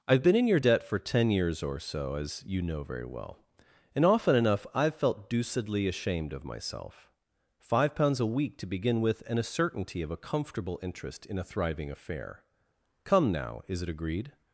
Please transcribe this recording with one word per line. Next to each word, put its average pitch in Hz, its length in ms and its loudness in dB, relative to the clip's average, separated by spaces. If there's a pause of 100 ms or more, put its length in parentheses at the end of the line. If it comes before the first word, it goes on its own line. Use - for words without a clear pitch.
I've 131 160 6
been 180 120 6
in 247 120 4
your 196 120 4
debt 120 240 6
for - 160 -4
ten 117 320 2
years 87 320 2
or 69 160 -4
so, 71 380 -6
as 73 300 -6
you 95 160 -2
know 80 220 -4
very 62 220 -8
well, 62 340 -12 (540)
and 151 120 4
often 190 280 4
enough 110 400 4
I've 151 220 0
felt 107 340 0
deucedly 107 580 0
ashamed 85 440 -2
of 69 140 -10
myself. - 680 -12 (480)
Five 135 360 0
pounds 143 260 2
a 113 40 4
week 123 340 -2
to 98 60 -6
begin 107 360 0
with, 110 260 0
and 117 100 0
a 113 60 0
certainty 104 580 -4
of 76 80 -4
a 82 80 -6
comfortable 107 640 -6
interest - 440 -10
in 98 120 -6
a 90 60 -4
thriving 78 480 -4
affair! 64 540 -10 (580)
Come, 165 280 4
now, 60 360 -4
is 90 140 -4
it 87 80 -4
agreed?' 80 420 -4 (220)